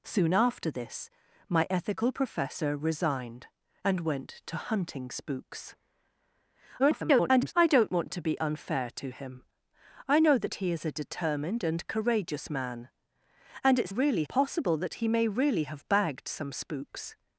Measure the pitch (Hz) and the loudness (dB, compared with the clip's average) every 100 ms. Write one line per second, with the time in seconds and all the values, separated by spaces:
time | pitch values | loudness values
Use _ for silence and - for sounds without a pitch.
0 | - 214 165 185 240 - 160 131 120 - | -2 2 4 4 2 0 -6 -4 -8 -12
1 | - _ _ _ _ 170 - 185 - 190 | -14 _ _ _ _ 0 2 0 -2 -2
2 | 240 - 269 - 143 - 151 147 156 160 | -2 0 -4 -2 -4 -2 -2 0 -2 0
3 | 160 135 120 120 - _ _ _ 196 185 | 0 0 -6 -12 -18 _ _ _ -2 0
4 | 160 139 - - - 170 - 214 175 135 | 0 -2 -6 -14 -8 -8 -2 -2 -2 -6
5 | 127 - - 131 - - - - _ _ | -8 -8 -6 -6 -6 -16 -16 -20 _ _
6 | _ _ _ _ _ _ - - 277 - | _ _ _ _ _ _ -20 2 2 2
7 | 147 269 170 262 156 - 339 277 214 175 | 2 4 6 4 4 2 6 4 4 0
8 | - - 156 156 151 151 - 147 120 - | -2 -4 -2 0 -2 -4 -2 -2 -2 -6
9 | 135 120 135 127 _ _ _ _ - - | -10 -8 -10 -10 _ _ _ _ -20 -14
10 | - 302 320 262 202 - 185 165 156 143 | 2 4 6 4 2 -2 -2 0 -2 -4
11 | 147 - 160 147 151 233 165 165 - 220 | -6 -2 0 0 -2 -2 0 -2 -2 -2
12 | 214 233 175 147 - 143 127 120 120 _ | 0 0 0 -6 -4 -4 -2 -6 -12 _
13 | _ _ _ _ - - 269 254 - 196 | _ _ _ _ -20 2 4 4 0 0
14 | 294 214 151 247 277 - 226 156 180 - | 2 2 0 0 0 0 0 0 -2 -2
15 | 226 226 226 202 285 202 139 147 _ 208 | 0 2 2 2 0 0 -2 -6 _ 2
16 | 180 131 - - 143 - - 143 - - | 2 -4 -10 -8 -8 -8 -8 -8 -8 -12
17 | - - _ | -14 -16 _